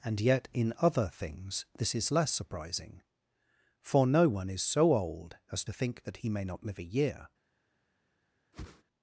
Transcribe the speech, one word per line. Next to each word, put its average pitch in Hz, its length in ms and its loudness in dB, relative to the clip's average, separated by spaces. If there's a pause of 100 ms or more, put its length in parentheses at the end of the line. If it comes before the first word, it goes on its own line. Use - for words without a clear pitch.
And 110 160 -2
yet 127 340 2
in 113 260 0
other 147 280 2
things 85 580 -8 (100)
this - 180 -2
is 113 180 -2
less 151 200 2
surprising; - 720 -6 (800)
for 135 260 4
no 156 220 6
one 95 200 -2
is 95 140 -4
so 156 300 4
old 85 440 -2 (140)
as - 120 -4
to - 100 -8
think - 340 -4
that 101 140 -10
he 113 120 -4
may 101 140 -4
not 92 200 -8
live 104 140 -8
a 95 60 -10
year. 117 440 -4 (1700)